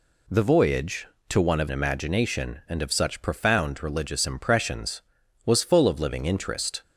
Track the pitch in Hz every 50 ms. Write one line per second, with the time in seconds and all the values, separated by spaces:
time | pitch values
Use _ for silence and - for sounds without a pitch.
0 | _ _ _ _ _ _ - - 104 110 151 170 120 76 67 64 71 90 - -
1 | - - _ _ _ _ - 104 87 85 82 78 76 69 67 67 71 69 69 65
2 | - 73 90 110 123 - - - 65 62 57 - _ - 85 80 76 73 - -
3 | 85 71 - - - - 80 - - 107 113 107 78 71 69 - - 78 73 80
4 | 76 69 73 - - - 67 - - - 117 117 - - 120 113 113 - - -
5 | _ _ _ _ _ _ _ _ _ 113 117 - - - 180 175 143 101 76 69
6 | 76 67 62 64 65 80 95 92 - - - - - - - - _ _ _